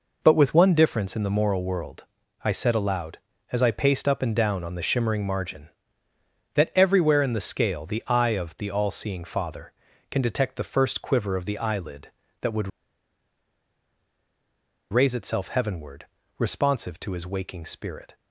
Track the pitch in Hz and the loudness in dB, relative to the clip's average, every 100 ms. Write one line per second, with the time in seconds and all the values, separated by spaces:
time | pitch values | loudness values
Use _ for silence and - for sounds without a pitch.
0 | _ _ - 160 143 160 190 156 156 113 | _ _ 6 6 6 6 6 6 4 2
1 | 98 110 101 104 107 95 92 92 73 71 | -2 -2 0 2 2 0 -2 -4 -4 -12
2 | - _ _ _ 110 101 123 110 101 92 | -20 _ _ _ -2 0 0 0 0 -2
3 | 82 - _ _ _ 120 123 - 139 135 | -6 -12 _ _ _ 0 0 2 2 2
4 | - 139 120 110 107 98 85 87 - 123 | 0 0 0 0 0 -2 -4 -6 -2 -2
5 | 113 107 101 95 90 78 76 _ _ _ | 0 -2 -2 -2 -4 -10 -18 _ _ _
6 | _ _ _ _ _ - 160 185 185 190 | _ _ _ _ _ 0 2 4 4 4
7 | 151 147 139 113 - - 110 80 82 107 | 4 2 2 0 -2 0 0 -2 -4 -6
8 | - 123 120 101 85 - 101 98 104 - | 0 0 2 0 -4 -6 -4 -2 -2 -2
9 | 110 92 85 104 85 73 - _ _ _ | -4 -6 -6 -4 -4 -8 -16 _ _ _
10 | _ 139 120 - 135 - 104 - 131 - | _ -2 -2 0 -2 -2 -2 0 0 -2
11 | - 127 101 95 90 104 113 104 80 71 | -2 -2 0 -4 -4 -4 -2 -4 -6 -14
12 | - _ _ _ 120 107 95 _ _ _ | -18 _ _ _ -4 -2 -4 _ _ _
13 | _ _ _ _ _ _ _ _ _ _ | _ _ _ _ _ _ _ _ _ _
14 | _ _ _ _ _ _ _ _ _ 113 | _ _ _ _ _ _ _ _ _ 2
15 | 123 120 - 110 - 131 110 87 73 71 | 2 0 -2 -4 -2 -2 -2 -6 -10 -14
16 | - _ _ _ 117 - 139 139 - - | -20 _ _ _ -2 0 0 0 -4 -6
17 | - 87 85 95 92 85 82 - 98 78 | -6 -6 -4 -6 -6 -8 -8 -8 -8 -10
18 | - - _ | -16 -20 _